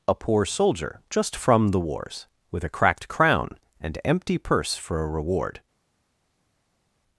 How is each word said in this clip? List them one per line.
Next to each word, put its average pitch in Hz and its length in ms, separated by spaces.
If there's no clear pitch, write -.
A 98 80
poor 104 300
soldier, 117 680
just - 240
from 113 320
the 95 120
wars, 76 460
with 90 120
a 85 60
cracked - 400
crown 143 500
and 82 240
empty 180 320
purse - 400
for 80 260
a 78 60
reward." 78 520